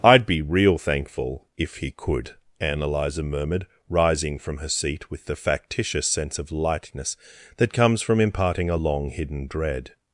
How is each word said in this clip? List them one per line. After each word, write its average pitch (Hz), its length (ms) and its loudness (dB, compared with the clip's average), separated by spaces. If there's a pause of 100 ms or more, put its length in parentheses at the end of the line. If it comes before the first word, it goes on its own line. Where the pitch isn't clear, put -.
"I'd 120 220 8
be 82 160 0
real 87 360 4
thankful 67 680 -4 (120)
if - 200 -6
he 69 140 -6
could," - 440 -4 (240)
Ann 73 220 -2
Eliza 73 420 -2
murmured, 73 440 -2 (220)
rising 80 500 2
from 76 200 -8
her 76 100 -8
seat - 420 -6
with - 140 -12
the 76 100 -4
factitious - 720 -4
sense 73 320 -4
of 71 120 -10
lightness 78 640 -4 (380)
that - 180 0
comes 117 280 4
from 113 180 2
imparting 92 500 2
a 85 60 0
long 73 360 0
hidden 71 380 -6
dread. 71 440 -4 (220)